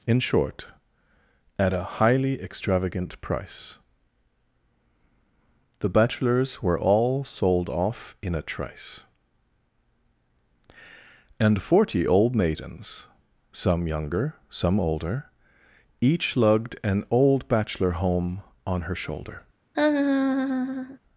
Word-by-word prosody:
In 115 +2 +4
short, 125 - 0 0.9
at 95 -1 +3
a 90 +1 -5
highly 130 +4 +3
extravagant 90 -2 -3
price - - -6 2.0
The - - 0
bachelors 125 +2 +2
were 85 -3 +1
all 120 +8 +3
sold 90 -8 0
off - - -4
in 90 - -5
a 80 - -3
trice. - - -8 2.4
And 105 -2 +4
forty 165 - +3
old 110 +7 +4
maidens, 85 -8 -3 0.5
some 85 -2 0
younger, 80 - -3
some 90 +4 +1
older, 85 - -3 0.7
Each 145 +8 +3
lugged 110 -1 +3
an 100 -1 0
old 135 +2 +4
bachelor 105 -5 +1
home 90 +1 -2 0.2
on 90 -2 -2
her - - -5
shoulder. - - -8
100 Hz, 95 wpm, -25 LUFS, 90-125 Hz, 2.4 s, In